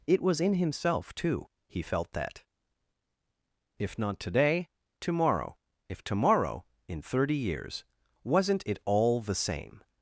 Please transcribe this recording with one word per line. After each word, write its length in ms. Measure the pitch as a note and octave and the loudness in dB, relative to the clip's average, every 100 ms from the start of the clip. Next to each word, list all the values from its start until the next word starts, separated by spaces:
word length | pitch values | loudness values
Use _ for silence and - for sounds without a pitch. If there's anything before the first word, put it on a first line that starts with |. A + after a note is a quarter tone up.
| - | 2
It 140 | - | 2
was 200 | F#3 D3+ | 4 2
in 140 | F#3 | 2
himself 580 | F#3 E3+ - E3+ E3+ - | 2 0 0 -2 -2 -4
too, 340 | - F3 A2 - _ _ | -4 -2 -2 -4 _ _
he 140 | F2+ | -6
felt 320 | - F2+ E2+ | -2 -4 -2
that. 300 | - C2+ - _ _ _ _ _ _ _ _ _ _ _ _ _ _ | -6 -6 -10 _ _ _ _ _ _ _ _ _ _ _ _ _ _
If 200 | G#2 - | -6 -2
not 220 | G#2 G2 | -4 -4
today, 480 | G2+ A#2 D3 F3 F3 _ _ _ | -2 2 2 0 -4 _ _ _
tomorrow, 580 | - E3+ D#3+ F2+ - - _ _ _ | -4 2 2 2 -4 -12 _ _ _
if 160 | F#2+ | -12
tomorrow, 640 | - G2+ D3+ G#3+ E2 A1 _ _ - | -4 2 4 4 2 -4 _ _ -10
in 140 | E2 | -10
thirty 340 | - C3 C#3 | -2 0 2
years, 500 | D3 A2+ C#2+ - - _ _ _ _ | 0 -2 -4 -6 -12 _ _ _ _
wasn't 400 | A2+ E3 F#3+ G3 - | 0 2 4 0 0
it 140 | G2 | -4
all 360 | - G#2 A#2 A#2+ | 2 4 4 2
the 140 | G#2 | -2
same! 480 | F#2+ - D2+ G#1 G#2+ _ _ | -4 -2 -4 -6 -18 _ _